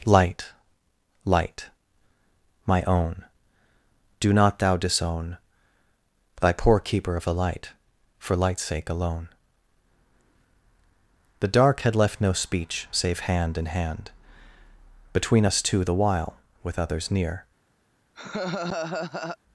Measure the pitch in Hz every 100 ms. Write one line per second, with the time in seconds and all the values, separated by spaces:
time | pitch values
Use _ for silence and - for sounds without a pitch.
0 | 113 101 87 - - _ _ _ _ _
1 | _ _ 95 87 82 - - _ _ _
2 | _ _ _ _ _ _ - 92 92 90
3 | 82 92 - _ _ _ _ _ _ _
4 | _ _ 104 104 101 - 95 90 90 -
5 | 85 82 85 87 _ _ _ _ _ _
6 | _ _ _ - 90 87 - 107 - 101
7 | 90 85 - 87 90 - - _ _ _
8 | _ _ - 90 92 92 - 80 - 85
9 | 87 82 82 _ _ _ _ _ _ _
10 | _ _ _ _ _ _ _ _ _ _
11 | _ _ _ _ 101 120 139 131 120 110
12 | 104 - 101 92 - 92 82 - - -
13 | 90 87 - 90 85 85 80 87 82 80
14 | - - - - - - - - - -
15 | - 95 - 117 101 - - 101 92 87
16 | 104 90 82 - _ _ - - 85 82
17 | - 98 82 87 - _ _ _ _ _
18 | _ - - 208 180 165 170 180 160 165
19 | 170 180 165 - _